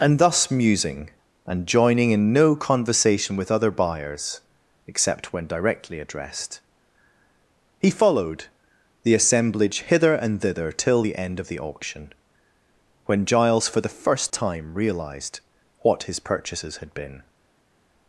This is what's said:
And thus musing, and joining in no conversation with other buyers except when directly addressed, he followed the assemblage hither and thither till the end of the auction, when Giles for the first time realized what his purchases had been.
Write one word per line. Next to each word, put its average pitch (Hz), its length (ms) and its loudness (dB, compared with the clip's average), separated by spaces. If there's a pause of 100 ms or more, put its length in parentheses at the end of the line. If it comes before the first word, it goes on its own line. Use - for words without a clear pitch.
And 147 160 4
thus 170 320 4
musing, 98 640 0 (340)
and 90 220 -4
joining 120 420 4
in 107 240 2
no 151 220 6
conversation 113 800 0
with 95 160 -4
other 110 180 2
buyers 80 720 -4 (460)
except - 440 -2
when 85 140 -6
directly 85 540 -4
addressed, - 600 -12 (1160)
he 190 140 4
followed 101 540 0 (580)
the 117 100 4
assemblage 110 680 2
hither 160 340 2
and 107 260 -2
thither 85 300 -2
till 120 320 0
the 98 160 -2
end 90 240 -6
of 87 80 -12
the 82 100 -8
auction, 76 540 -12 (920)
when 101 180 2
Giles 117 420 2
for - 140 0
the - 140 -6
first - 380 -2
time 82 420 -6
realized 85 640 -6 (420)
what 110 220 2
his 90 160 -8
purchases - 560 -6
had - 180 -16
been. 69 300 -12 (840)